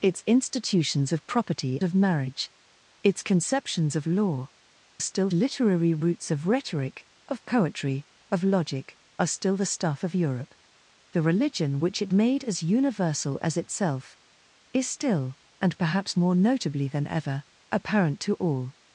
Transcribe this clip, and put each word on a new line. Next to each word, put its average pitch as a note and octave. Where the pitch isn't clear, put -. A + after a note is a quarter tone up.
Its F#3+
institutions F#3
of D#3
property C#3
of F3
marriage; E3+
its G3+
conceptions F3
of D3+
law; E3
still -
literary F3
roots E3
of D3+
Rhetoric, E3
of -
Poetry, C#3+
of F3+
Logic, F3+
are F3
still G3
the F#3+
stuff D#3
of F3+
Europe. C#3
The E3+
religion E3
which F3
it F#3+
made A#3
as F3+
universal F#3
as D#3
itself D#3+
is B3+
still, C#3+
and F#3
perhaps F3+
more F3+
notably F3+
than D3
ever, C#3+
apparent F#3
to G3+
all. C3+